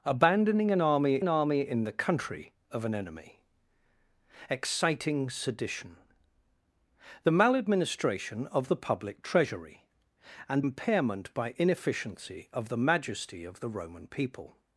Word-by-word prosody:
abandoning 205 - +5
an 190 -3 +4
army 145 -3 +4
an 190 - 0
army 150 -3 +2
in 120 -4 -1
the 110 - -5
country - - -2 0.2
of 120 -1 -6
an 110 -1 -2
enemy; 85 -6 -10 1.1
exciting 150 -3 0
sedition; 85 -8 -5 1.3
the 165 - +5
maladministration 175 - +2
of 135 -2 -1
the - - +3
public - - -5
treasury; - - 0 0.6
and 140 +1 +1
impairment 135 - -1
by 120 +1 -4
inefficiency 175 0 -2
of 120 -4 -5
the 120 - -4
majesty 120 - 0
of 90 +2 -14
the 120 - -5
Roman 85 -5 -10
people. 135 -2 -7
135 Hz, 120 wpm, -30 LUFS, 115-165 Hz, 1.3 s, abandoning